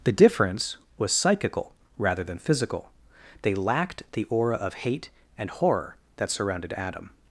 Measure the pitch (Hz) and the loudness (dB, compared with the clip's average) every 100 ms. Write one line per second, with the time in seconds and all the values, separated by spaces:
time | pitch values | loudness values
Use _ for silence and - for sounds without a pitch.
0 | - 98 220 - 95 98 - - _ - | 0 8 8 8 0 0 -8 -10 _ -6
1 | 104 - 180 202 104 - - _ _ - | 0 2 2 2 0 -4 -8 _ _ -2
2 | 101 90 90 85 - 143 123 85 - _ | 0 0 -4 -6 0 0 0 -6 -10 _
3 | _ - - - 110 98 98 135 185 - | _ -20 -20 -4 -2 0 0 0 -2 -8
4 | - - 104 113 117 113 98 - 123 139 | -8 -6 -2 0 0 0 -4 -4 -4 -4
5 | - _ _ - 101 - 180 101 - - | -8 _ _ -10 -10 0 2 2 -4 -18
6 | _ - 104 - 98 90 85 95 92 85 | _ -6 -4 -2 -2 -2 -6 -6 -8 -8
7 | 92 _ _ | -16 _ _